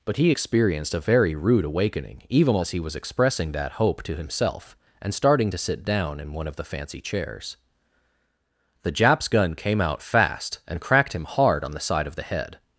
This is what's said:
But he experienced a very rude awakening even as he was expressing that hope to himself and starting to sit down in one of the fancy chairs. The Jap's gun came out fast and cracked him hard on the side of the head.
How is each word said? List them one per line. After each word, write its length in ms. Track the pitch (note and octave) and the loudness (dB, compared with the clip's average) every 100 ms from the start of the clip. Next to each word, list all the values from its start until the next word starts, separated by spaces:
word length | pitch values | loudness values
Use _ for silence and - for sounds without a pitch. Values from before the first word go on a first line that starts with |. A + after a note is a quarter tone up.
But 120 | - G2+ | -4 2
he 140 | E3 | 2
experienced 640 | C#3 - A#2 A2 D2+ D2+ | 2 2 2 4 2 -2
a 60 | F2 | -4
very 340 | D#2+ B2 F#2 | 2 4 4
rude 300 | D2+ F2+ A#2+ | 2 4 4
awakening 580 | D2+ D#2+ G#2+ F2 G#1+ A#1 - | 2 0 0 -2 -8 -16 0
even 260 | B2+ D3 G2+ | 2 4 4
as 140 | E2+ | 0
he 100 | F2+ | -4
was 140 | D#2+ | -4
expressing 580 | D2+ - - B2+ - D#2+ | -8 -6 2 2 2 -4
that 200 | D2 C#2+ | -2 -4
hope 300 | - A2 E2 | 2 0 2
to 100 | - D#2 | -6 -6
himself 600 | D2+ - A2 G1+ - - _ _ | -6 -2 -2 -2 -16 -20 _ _
and 140 | G2+ | -6
starting 360 | - C#3 D3 G#2+ | 2 4 4 2
to 80 | F2 | 0
sit 260 | - F2 | -4 -4
down 360 | E2+ G#2 D#2+ D2 | 0 0 -2 -4
in 120 | D2 | -8
one 140 | D2+ D#2 | -6 -6
of 100 | D2 | -8
the 80 | |
fancy 360 | - C#2+ C#2+ C2 | -8 -8 -8 -12
chairs. 560 | - G2+ C#2+ A1+ - - _ _ _ _ _ _ _ _ _ _ _ _ | -6 -6 -6 -10 -14 -16 _ _ _ _ _ _ _ _ _ _ _ _
The 100 | - | -6
Jap's 360 | D#2 A#2 D#3 - | 2 4 4 2
gun 260 | A2+ F2+ | 2 2
came 260 | D#2 G2+ G#2+ | -2 -2 0
out 220 | E2+ D2 | 0 -2
fast 560 | - A#2 - - - - - | 0 2 2 -2 -12 -12 -10
and 120 | F2 | -10
cracked 340 | - C3+ C3+ | 2 2 2
him 100 | E2+ | -6
hard 400 | D#2 - C3+ D2+ | -4 2 4 2
on 80 | C#2+ | -2
the 80 | D2+ | -8
side 260 | - D#2+ D2+ | -2 -2 -2
of 100 | D#2+ | -6
the 60 | |
head. 360 | - D#2+ G1+ - _ | -6 -6 -6 -14 _